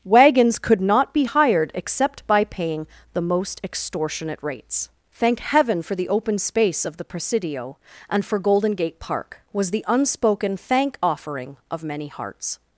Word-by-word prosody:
Wagons 240 Hz, +2 st, +8 dB
could 225 Hz, -4 st, +3 dB
not 205 Hz, +8 st, +3 dB
be 295 Hz, -2 st, +3 dB
hired 235 Hz, -, +3 dB
except 275 Hz, +10 st, -2 dB
by 210 Hz, -1 st, +4 dB
paying 165 Hz, -6 st, -5 dB, 0.3 s
the 175 Hz, -, 0 dB
most 180 Hz, +3 st, -2 dB
extortionate 155 Hz, -3 st, -4 dB
rates. 150 Hz, -2 st, -5 dB, 0.2 s
"Thank 235 Hz, 0 st, +1 dB
Heaven 235 Hz, -, +3 dB
for 200 Hz, +3 st, -5 dB
the 180 Hz, 0 st, -3 dB
open 210 Hz, +1 st, 0 dB
space 210 Hz, -3 st, +1 dB
of 165 Hz, -, -8 dB
the 175 Hz, -, -8 dB
Presidio 155 Hz, -, -4 dB, 0.3 s
and 205 Hz, 0 st, 0 dB
for 210 Hz, -, -1 dB
Golden 205 Hz, +2 st, +2 dB
Gate 165 Hz, -2 st, -4 dB
Park!" -, -, -7 dB
was 200 Hz, -3 st, -1 dB
the 215 Hz, -, -3 dB
unspoken 220 Hz, -6 st, +2 dB
thank 260 Hz, +6 st, 0 dB
offering 145 Hz, -5 st, -3 dB
of 165 Hz, -1 st, -7 dB
many 150 Hz, -1 st, -6 dB
hearts. -, -, -7 dB
200 Hz, 160 wpm, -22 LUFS, 165-230 Hz, 0.3 s, Wagons